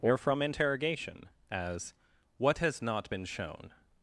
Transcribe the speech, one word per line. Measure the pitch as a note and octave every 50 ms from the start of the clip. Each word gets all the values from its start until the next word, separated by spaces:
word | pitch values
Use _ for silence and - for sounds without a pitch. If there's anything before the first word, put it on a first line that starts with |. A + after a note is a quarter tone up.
Or | - A2+ B2+
from | B2+ - C#3+ C#3 C#3+
interrogation; | C#3+ D3 C#3+ - D3+ C#3 C#3 C3 D3+ D#3+ E3 - - - - - F2+ - _ _ - _
as, | G#2+ F#2 F2 F2 F2 F2 - - _ _ _ _ _ _ _ _ _
"What | _ A#2 C#3 D#3
has | - E3+ D#3+ C3+ -
not | A#2 A#2 A2 G#2 G2 -
been | G#2 F#2+ F#2+
shown?" | - - - F#2+ D#2 - - - - - _ _ _ _ _